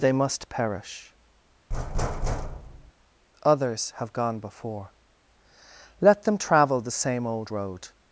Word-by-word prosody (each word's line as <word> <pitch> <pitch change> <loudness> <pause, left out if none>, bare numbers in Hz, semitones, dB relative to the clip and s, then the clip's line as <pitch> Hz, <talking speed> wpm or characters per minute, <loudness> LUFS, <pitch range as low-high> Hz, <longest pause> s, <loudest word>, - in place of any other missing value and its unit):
They 135 -1 +6
must 135 +1 0
perish. 110 -6 -5 2.3
Others 135 -6 +2
have 115 -2 -8
gone 115 -2 -2
before. 105 -1 -11 1.1
Let 205 +1 +8
them 220 -2 +3
travel 145 -9 +5
the 120 +2 -7
same 125 -2 0
old 110 -2 -5
road. 100 -4 -7
120 Hz, 105 wpm, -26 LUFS, 110-140 Hz, 2.3 s, Let